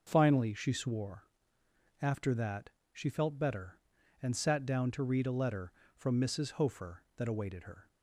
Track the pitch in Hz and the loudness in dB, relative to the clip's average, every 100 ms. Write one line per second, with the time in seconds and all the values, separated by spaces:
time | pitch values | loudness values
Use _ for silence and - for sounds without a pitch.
0 | - 160 151 139 113 107 - 123 127 110 | 4 6 8 6 2 -2 -2 0 -2 -4
1 | 101 98 _ _ _ _ _ _ _ _ | -6 -12 _ _ _ _ _ _ _ _
2 | 143 139 139 117 110 101 - _ _ - | -2 0 0 0 0 -4 -10 _ _ -6
3 | 143 - 156 143 151 104 92 - _ _ | -4 0 -2 0 -2 -2 -10 -18 _ _
4 | _ _ 131 117 156 151 131 131 127 120 | _ _ -4 0 0 0 0 0 0 -2
5 | 127 131 131 127 131 101 90 _ - _ | 0 2 2 0 -2 -2 -8 _ -20 _
6 | 131 123 127 - 143 - 143 - 90 85 | 0 2 2 -2 -6 0 0 0 -12 -12
7 | _ - 117 107 101 92 87 87 - _ | _ -6 -4 -2 -4 -8 -14 -18 -20 _